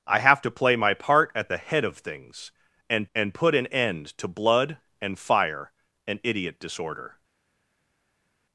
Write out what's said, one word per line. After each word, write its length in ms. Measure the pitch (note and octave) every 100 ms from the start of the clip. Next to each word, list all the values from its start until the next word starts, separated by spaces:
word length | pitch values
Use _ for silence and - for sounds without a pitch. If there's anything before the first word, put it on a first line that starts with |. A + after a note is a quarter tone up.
| -
I 120 | G#2+
have 220 | B2+ C#3+
to 100 | A#2+
play 240 | - B2+
my 180 | A#2+ G#2
part 380 | G2 - D3 D#3
at 160 | A#2 G2+
the 80 | F2
head 280 | - D#3
of 140 | G#2+ -
things 520 | - D2+ B1 - - _ _ _ _
and 200 | A2 G#2+
and 200 | A2+ G2+
put 200 | - E3
an 140 | D3 B2
end 500 | C3 A#2 E2 D2 -
to 100 | G2
blood 500 | F2 G#2+ A#2+ C#3+ D#3 _ _
and 180 | G2+ F#2
fire 540 | - A2 F2 D2 C#2+ _ _ _ -
and 120 | G#2
idiot 360 | A#2+ G#2+ E2+ -
disorder. 580 | F#2+ - D#2+ D2 A#1+ _ _ _ _ _ _ _ _ _ _ _ _ _ _